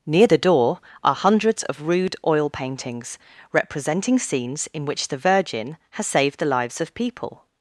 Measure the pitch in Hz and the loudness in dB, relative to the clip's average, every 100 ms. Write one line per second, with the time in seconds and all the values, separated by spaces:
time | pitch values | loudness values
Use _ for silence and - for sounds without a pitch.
0 | - 160 233 151 185 156 120 175 - - | 2 4 6 6 4 4 2 0 -10 -2
1 | 135 135 190 214 220 226 - - 151 175 | 0 2 4 4 2 -2 -6 -6 0 0
2 | 185 - - 151 147 - 131 131 127 120 | 0 -2 0 2 0 -4 -8 -8 -8 -10
3 | 117 - _ - - 160 - 151 143 165 | -12 -16 _ -20 -2 -2 -2 -4 -2 -2
4 | 190 254 - 139 120 147 - 160 143 139 | 0 0 0 -4 -4 -8 -8 -6 -6 -6
5 | - 139 185 196 185 113 113 160 _ - | -6 -2 2 2 0 -6 -8 -12 _ -8
6 | - 151 139 - 151 127 120 - 160 - | -2 2 0 0 -2 0 -2 -6 -8 -4
7 | 240 - - - _ _ | -6 -6 -12 -12 _ _